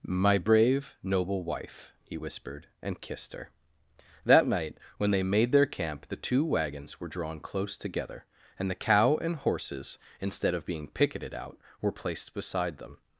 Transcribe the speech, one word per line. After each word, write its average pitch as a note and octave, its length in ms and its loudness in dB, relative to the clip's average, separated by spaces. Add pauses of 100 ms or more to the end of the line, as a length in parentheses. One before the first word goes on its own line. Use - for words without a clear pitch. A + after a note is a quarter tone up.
"My G2 360 2
brave, A2+ 640 4
noble F#2+ 420 0
wife," - 480 -8 (100)
he - 140 -10
whispered, C#2+ 540 -8 (160)
and F#2+ 160 -6
kissed - 320 -10
her. - 180 -12 (720)
That C#3+ 220 8
night F2 320 0 (200)
when G#2 120 2
they G2 140 2
made G#2 260 4
their C#3+ 160 6
camp D#2 420 -6
the - 80 -6
two C3 280 0
wagons D#2 560 -4
were F2 80 -6
drawn D#2+ 320 -6
close - 360 -4
together D#2 500 -6 (340)
and G2 100 0
the F#2 60 -2
cow A2+ 400 4
and E3+ 180 -4
horses E2 640 -4 (220)
instead F#2+ 340 0
of E2+ 140 -4
being D#2 220 -4
picketed - 440 -2
out - 260 -10 (220)
were G#2 120 0
placed - 420 -6
beside F2+ 420 -2
them. A#1+ 220 -14 (220)